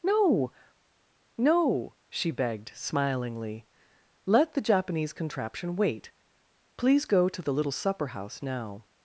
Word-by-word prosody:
"No, 405 +1 +4 0.9
no," 320 +8 +3
she 170 - -1
begged, 115 -7 -3
smilingly, 120 -5 -3 0.6
"let 270 +11 +5
the 280 - 0
Japanese 185 -9 +1
contraption 160 +2 -5
wait; 205 +2 -1 0.7
please 275 +4 +4
go 185 -3 +4
to 180 - -8
the 145 -5 -1
little 145 +1 0
supper 155 0 -2
house 100 -3 -9
now. 115 -6 -6
160 Hz, 120 wpm, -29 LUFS, -, 0.9 s, let